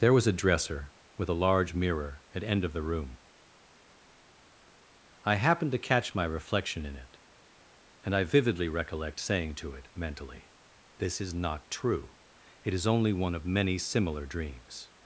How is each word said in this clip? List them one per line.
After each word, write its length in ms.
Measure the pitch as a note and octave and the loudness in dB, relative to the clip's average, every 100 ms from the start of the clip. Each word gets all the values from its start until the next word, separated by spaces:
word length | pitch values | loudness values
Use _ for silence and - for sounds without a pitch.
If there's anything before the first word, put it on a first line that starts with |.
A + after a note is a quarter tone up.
There 120 | A2+ | 8
was 120 | B2+ | 6
a 80 | A2 | 6
dresser, 600 | F2+ F#2+ E2 - D2+ D2 - - | 4 4 4 2 -6 -8 -16 -16
with 140 | - F2+ | -6 -2
a 40 | |
large 420 | E2+ F2+ F#2+ F2 | 2 4 4 2
mirror, 480 | F2 F2+ D#2+ D2 C#2+ - | 0 0 0 -4 -10 -10
at 100 | F#2 | -8
end 220 | G#2 G2+ | 0 0
of 80 | F2 | 0
the 80 | E2 | -4
room. 380 | D#2 E2 C#2 - - - - - - - - - - - - - - - - - - - - - | -2 -4 -4 -12 -20 -20 -20 -20 -20 -20 -20 -20 -20 -20 -20 -20 -20 -20 -20 -20 -20 -20 -20 -6
I 120 | G#2 | 0
happened 360 | G#2 C3+ E3+ D#3 | 2 2 2 0
to 40 | B2 | -4
catch 380 | - B2 - | 2 0 2
my 80 | G2 | -2
reflection 640 | E2+ D#2+ - G#2 - - D2 | -2 -2 0 -2 -2 -8 -8
in 80 | |
it, 240 | C2+ C2 - - - - - - - - - | -10 -16 -20 -20 -20 -20 -20 -20 -20 -20 -8
and 120 | - | 0
I 80 | G2 | 0
vividly 440 | F2 C#3+ A#2+ F2 E2+ | 4 4 4 0 -2
recollect 520 | E2 E2 D#2+ D#2 - | -2 -4 -6 -6 -8
saying 340 | - G2 D#2+ D2 | -2 0 0 -6
to 140 | D2+ | -10
it, 140 | C2+ - | -12 -14
mentally 600 | - D#2+ D2 C2+ - - - - - - - | -8 -8 -8 -12 -16 -20 -20 -20 -20 -20 -6
"This 240 | F#2+ - | -4 -4
is 140 | F#2+ | -6
not 340 | F2 F2 D#2 - | -2 -2 -4 -8
true; 480 | - B2 E2+ - - - - - - | -4 -2 -2 -4 -20 -20 -20 -20 -8
it 100 | G#2+ | -4
is 140 | F#2 G#2 | 0 2
only 260 | A#2 A2 | 4 2
one 220 | F#2 F#2 | 2 0
of 100 | E2+ | -2
many 320 | E2+ G2 F#2+ F#2 | 0 2 2 -2
similar 480 | - A#2+ F2+ D2+ | -2 0 0 -2
dreams." 640 | C#2+ E2+ D2+ C2 - - - - | -6 -6 -6 -10 -16 -18 -18 -20